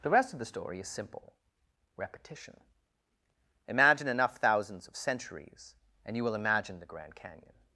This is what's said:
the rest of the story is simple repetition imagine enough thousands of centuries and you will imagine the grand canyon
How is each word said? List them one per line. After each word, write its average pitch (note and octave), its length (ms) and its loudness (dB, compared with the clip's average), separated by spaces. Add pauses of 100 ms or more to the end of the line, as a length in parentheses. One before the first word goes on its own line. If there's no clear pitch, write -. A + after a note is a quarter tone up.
the D3+ 80 -4
rest B3 240 4
of D3 60 -10
the A#2 60 -4
story F2+ 340 -8
is F#2+ 80 -10
simple - 460 -10 (600)
repetition - 600 -12 (1120)
imagine C#3+ 400 4
enough B2+ 300 2
thousands G#2+ 500 2
of - 80 -20
centuries - 800 -8 (280)
and A2 140 -6
you A#2+ 60 -2
will A#2 100 0
imagine G#2+ 460 0
the E2+ 80 -16
grand D#2 260 -14
canyon - 400 -18 (220)